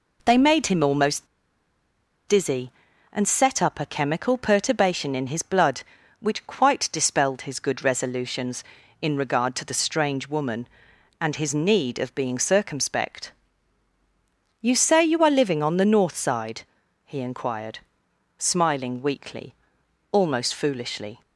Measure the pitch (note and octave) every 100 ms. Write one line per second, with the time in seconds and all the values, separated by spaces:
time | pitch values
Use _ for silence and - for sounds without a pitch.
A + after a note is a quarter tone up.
0 | _ _ - B3 C#4+ D#4+ - F3+ C#3+ C#3+
1 | C#3+ - _ _ _ _ _ _ _ _
2 | _ _ _ G3+ - C3 B2+ _ _ _
3 | _ - G3+ - C4 - E3+ - D3 -
4 | C#3+ D#3+ - B3+ - G3+ - A3+ F#3+ F3
5 | C#3+ C3 C3 D#3+ - F#3+ D#3 C3 - _
6 | _ _ G#3 G#3+ - - C4+ C#4 - D#3+
7 | - - C3+ C3 - C3 C#3+ C3+ C3+ B2+
8 | B2+ B2+ B2 - B2+ B2 - - _ _
9 | D#3+ C#3+ C3+ C3 B2 - D3 B2+ - D#3+
10 | D3 C3+ C3+ D3+ C3+ A2+ B2 _ _ _
11 | _ _ D#3+ C#3+ D3+ D3 E3+ G#3+ B2+ A#2+
12 | C3 - C3 B2+ - F#3+ G3+ C#3+ - B2
13 | A2+ - - _ _ _ _ _ _ _
14 | _ _ _ _ _ _ A3+ B3 - D#4+
15 | E4 D#4+ D#4 C4+ A3 D#3 D3 F3 G3+ A3
16 | F3+ - - A#2+ A2 A2+ - _ _ _
17 | _ C#3+ B2 B2+ B2+ A2 A2 - _ _
18 | _ _ _ _ - F3+ E3 C#3+ B2+ B2
19 | C#3+ C#3 - A#2+ - _ _ _ _ _
20 | _ G3+ F3 B2 - - D3 C3 A#2+ -
21 | G#2 A#2 _